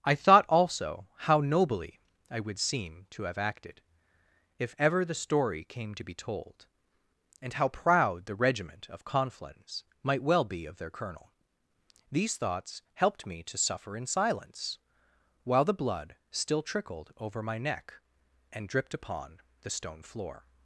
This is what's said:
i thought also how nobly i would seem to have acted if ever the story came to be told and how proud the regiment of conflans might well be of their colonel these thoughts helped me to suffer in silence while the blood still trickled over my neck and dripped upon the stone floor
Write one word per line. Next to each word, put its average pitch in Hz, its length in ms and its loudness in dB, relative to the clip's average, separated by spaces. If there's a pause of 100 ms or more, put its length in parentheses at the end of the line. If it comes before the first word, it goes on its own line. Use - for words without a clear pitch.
i 139 120 4
thought 196 340 8
also 98 640 2
how 156 260 4
nobly 139 580 2 (300)
i 117 100 -6
would 104 200 -6
seem 90 520 -4
to - 120 -8
have 90 140 -4
acted 101 440 -6 (760)
if 120 200 -4
ever 170 280 4
the 165 100 -6
story 117 480 0
came 107 320 -10
to - 80 -10
be 87 100 -10
told - 540 -10 (760)
and 127 120 -8
how 147 140 2
proud 127 600 2
the 104 80 -6
regiment 101 560 0
of - 140 -16
conflans - 760 -4 (200)
might 135 180 0
well 156 220 4
be 90 240 -6
of 80 100 -12
their 82 140 -8
colonel - 400 -10 (800)
these 190 260 -2
thoughts - 460 -4 (100)
helped - 320 0
me 85 180 -10
to - 140 -10
suffer - 400 -2
in 123 100 -8
silence - 720 -2 (640)
while 127 220 4
the 202 80 0
blood 104 420 -4 (140)
still - 320 -2
trickled 92 560 -8
over 110 240 -6
my 113 160 -4
neck - 360 -6 (580)
and 107 180 -8
dripped - 240 -2
upon 78 460 -8 (220)
the 98 100 -10
stone 80 320 -8
floor 95 420 -10 (200)